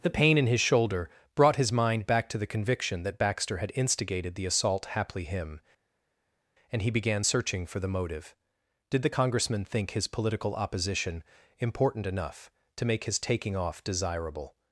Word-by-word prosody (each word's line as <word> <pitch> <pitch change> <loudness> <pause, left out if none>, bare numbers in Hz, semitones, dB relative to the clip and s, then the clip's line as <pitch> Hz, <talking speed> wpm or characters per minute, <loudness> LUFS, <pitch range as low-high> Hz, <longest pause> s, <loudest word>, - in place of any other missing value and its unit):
The 175 - +2
pain 155 -2 +6
in 140 -4 +5
his 120 -1 +4
shoulder 95 -9 +3 0.3
brought 145 0 +7
his 135 -5 +3
mind 115 -3 +1
back 115 -1 +3
to 115 - -4
the 105 - -3
conviction 105 -5 -1
that 100 - -5
Baxter 100 -1 0
had 105 -1 -5
instigated 95 -9 0
the 95 -2 -5
assault 95 +1 +2
haply 100 -4 -4
him, 85 -4 -7 1.1
and 115 -5 -2
he 120 - +1
began 110 -3 +1
searching 105 -4 +1
for 100 - -6
the 95 - -3
motive. 90 -4 -5 0.6
Did 135 - +1
the 155 - +2
Congressman 120 -7 +1
think 105 -2 -3
his 110 -3 -1
political 110 -3 -2
opposition 95 -4 -2 0.4
important 120 -2 0
enough 95 -5 -6 0.2
to 125 - -3
make 110 -1 0
his 105 -3 +1
taking 110 -5 -2
off 85 -4 -4
desirable? 85 -5 -4
105 Hz, 170 wpm, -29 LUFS, 95-115 Hz, 1.1 s, brought